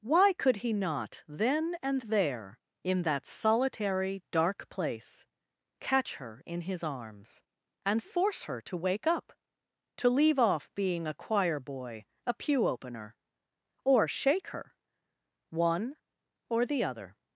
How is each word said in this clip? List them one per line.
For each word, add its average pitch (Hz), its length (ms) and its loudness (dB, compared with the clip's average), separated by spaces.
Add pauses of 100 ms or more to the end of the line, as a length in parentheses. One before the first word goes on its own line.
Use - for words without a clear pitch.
Why 359 300 4
could 254 240 2
he 226 160 -2
not 160 540 -2
then 277 560 0
and 269 180 0
there 143 580 -2 (240)
in 185 200 0
that 151 240 -2
solitary 196 1040 0
dark 170 360 0
place - 600 -6 (520)
catch - 360 -2
her 120 320 -12
in 170 140 -4
his 170 220 -4
arms 113 600 -8 (420)
and 214 160 2
force - 420 -2
her 120 180 -6
to - 160 -6
wake 185 280 -2
up, 320 260 0 (680)
to 247 120 4
leave 277 300 4
off 190 340 2
being 180 320 -2
a 156 80 -2
choir 180 460 0
boy, 127 460 -8 (200)
a 247 80 0
pew 269 340 2
opener? 120 480 -4 (680)
Or 240 220 6
shake 311 400 0
her. - 260 -10 (760)
One 170 480 0 (520)
or 233 160 2
the 254 180 -2
other. 110 320 -6 (200)